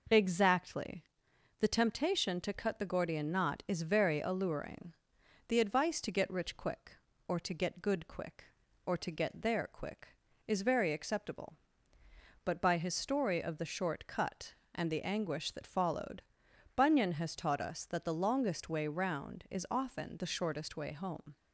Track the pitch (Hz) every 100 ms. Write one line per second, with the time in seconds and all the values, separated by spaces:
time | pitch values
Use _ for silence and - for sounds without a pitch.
0 | - 220 185 170 196 180 - - - 165
1 | _ _ _ _ _ _ 214 - 233 -
2 | 320 392 - 175 208 - 226 - 185 180
3 | 170 156 151 185 160 - - 175 160 208
4 | 190 151 - 185 190 151 - - 175 -
5 | _ _ _ - - 233 214 254 320 -
6 | - 190 - 180 - - - - - -
7 | _ _ - 170 - 160 180 - 208 190
8 | - - - - - _ _ _ - 180
9 | - 156 160 - 226 214 - - - -
10 | - _ _ _ - 202 202 254 180 147
11 | - 214 - - - - _ _ _ -
12 | - - - - - 170 185 170 175 -
13 | - 285 247 170 - 156 160 - 175 151
14 | - - 170 - - - _ - 165 156
15 | - 208 196 151 - - - - 180 -
16 | - - _ _ _ - - - 285 302
17 | 190 156 165 - 160 143 - 160 - 170
18 | - 160 196 262 233 160 - 160 151 156
19 | 185 147 - - - 190 175 254 262 -
20 | 151 170 175 - 170 151 151 - 143 147
21 | 190 - - 143 _